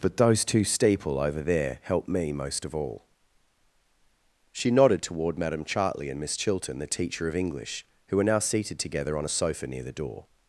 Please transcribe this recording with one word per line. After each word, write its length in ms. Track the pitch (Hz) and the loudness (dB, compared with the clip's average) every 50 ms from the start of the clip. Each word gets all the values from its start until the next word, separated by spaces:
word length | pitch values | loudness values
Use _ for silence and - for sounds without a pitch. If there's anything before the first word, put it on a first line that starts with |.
But 160 | - 92 - | 0 0 4
those 260 | - 123 117 113 104 - | 6 6 6 6 4 2
two 200 | - - 113 98 | 2 2 2 2
steeple 560 | - - - 127 107 101 92 - 78 69 67 | 2 2 4 4 4 4 2 0 -4 -2 0
over 220 | 71 76 73 78 | -2 -2 -2 -2
there 380 | 73 80 87 80 71 67 - - - | -2 0 0 2 0 -2 -4 -8 -4
help 240 | - 95 87 - | -2 -2 -2 -2
me 260 | - 92 92 85 76 73 | -2 -2 -2 -2 -2 -4
most 320 | 71 67 69 - - - | -4 -6 -6 -6 -6 -8
of 100 | 76 76 | -6 -6
all." 300 | 78 73 64 53 50 _ _ _ _ _ _ _ _ _ _ _ _ _ _ _ _ _ _ _ _ _ _ _ _ _ _ _ _ _ _ | -6 -6 -6 -8 -12 _ _ _ _ _ _ _ _ _ _ _ _ _ _ _ _ _ _ _ _ _ _ _ _ _ _ _ _ _ _
She 200 | _ - - 123 | _ -2 0 4
nodded 300 | 120 131 139 127 101 85 | 6 8 8 8 6 2
toward 360 | - - 87 80 80 85 80 | 0 -6 -4 -2 -2 -2 -2
Madam 260 | 80 82 80 76 78 78 | -2 -2 -2 -2 -4 -6
Chartley 460 | - - 104 95 95 - - 71 69 | -4 -2 0 0 0 -2 -4 -6 -6
and 100 | 67 71 | -6 -6
Miss 160 | 76 71 - | -6 -6 -6
Chilton, 440 | - - 110 98 90 - - 64 67 | -2 0 -2 -2 -2 -4 -6 -6 -8
the 80 | 73 | -4
teacher 420 | - - - 90 - - - 85 82 | -4 -2 -2 -2 -4 -4 -4 -4 -2
of 60 | 78 | 0
English, 500 | 90 92 87 73 67 55 - - - - _ _ _ _ | 0 -2 -2 -4 -6 -8 -10 -10 -12 -12 _ _ _ _
who 100 | _ 98 | _ 2
were 60 | 98 101 | 4 4
now 160 | 107 110 107 | 4 4 4
seated 400 | - - - 107 104 - 82 - | 2 2 0 0 -2 -2 -6 -6
together 380 | - 76 - 73 71 73 78 | -6 -4 -4 -2 -2 -2 -2
on 80 | 76 76 | -2 -2
a 40 | |
sofa 400 | 76 - - 92 82 76 - - | -2 -2 0 0 0 0 -2 -6
near 160 | 65 65 64 62 | -8 -6 -8 -8
the 80 | 64 | -8
door. 340 | 62 - 76 64 52 50 - _ _ _ _ | -8 -6 -8 -6 -8 -12 -16 _ _ _ _